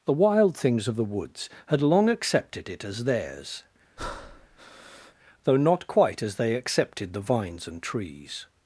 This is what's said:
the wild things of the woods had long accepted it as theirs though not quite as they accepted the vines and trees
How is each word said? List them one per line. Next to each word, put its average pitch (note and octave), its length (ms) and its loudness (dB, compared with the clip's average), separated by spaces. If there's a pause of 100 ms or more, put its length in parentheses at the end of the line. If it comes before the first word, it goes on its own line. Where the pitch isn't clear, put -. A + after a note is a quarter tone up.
the D3 180 4
wild G#3 340 4
things A#2 300 2
of A#2 80 -2
the A2+ 100 0
woods G2+ 420 -8 (200)
had C#3+ 160 0
long F#3 260 4
accepted - 580 -2
it F#2 160 -12
as G#2+ 200 -8
theirs D#2 580 -4 (1800)
though C3+ 140 4
not E3 300 2
quite C#3+ 360 2
as G#2 140 -4
they A2+ 180 0
accepted A#2 580 -2
the G2+ 80 -6
vines G2+ 460 -4
and E2 160 -12
trees D2 640 -10 (180)